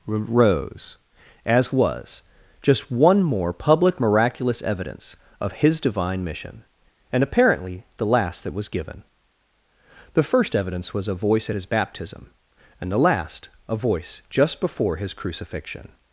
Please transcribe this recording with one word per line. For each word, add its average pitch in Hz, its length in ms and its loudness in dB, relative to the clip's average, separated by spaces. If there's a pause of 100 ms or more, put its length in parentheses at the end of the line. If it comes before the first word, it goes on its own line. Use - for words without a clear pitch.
Rose 107 920 0 (480)
as 123 280 2
was 87 480 -2 (400)
Just - 300 2
one 170 320 6
more 95 300 0
public 170 460 2
miraculous 117 640 2
evidence 90 540 -6 (240)
of 101 140 -4
His 156 280 2
Divine 92 420 -2
mission, 87 400 -10 (480)
and 131 120 2
apparently 92 600 0 (120)
the - 80 -2
last 104 380 0
that 76 100 -6
was 101 140 -6
given. - 360 -8 (1120)
The 160 100 4
first 247 320 0
evidence 90 380 -2
was 98 140 -4
a 98 80 -2
voice 107 340 0
at 107 60 -4
His 95 120 -6
baptism, - 680 -6 (480)
and 90 100 -6
the 104 80 0
last 135 500 0 (200)
a 113 80 -2
voice 104 520 -4
Just 143 300 0
before 104 380 -2
His 95 160 -6
crucifixion. - 800 -10 (200)